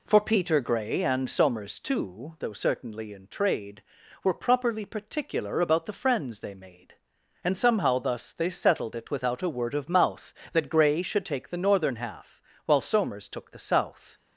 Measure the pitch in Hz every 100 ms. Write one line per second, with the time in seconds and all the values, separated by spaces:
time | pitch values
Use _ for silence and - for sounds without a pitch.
0 | - 208 208 220 175 151 120 117 107 151
1 | 170 131 131 - 151 113 101 - - 262
2 | 101 92 147 160 117 104 156 127 120 107
3 | 110 98 95 - 202 135 101 104 _ _
4 | - - 190 - - 247 247 220 202 214
5 | _ - - 131 101 131 160 165 - -
6 | 262 233 135 107 107 98 95 90 _ _
7 | _ _ _ _ 175 190 247 220 147 127
8 | 131 123 - - 170 - - 160 117 117
9 | - 139 127 123 180 123 120 143 139 180
10 | 139 95 - - - 165 143 160 151 156
11 | 180 202 - 135 - 175 190 196 147 117
12 | 117 82 - - _ _ - 143 - 220
13 | 151 101 - 113 _ - - 165 107 -
14 | - - _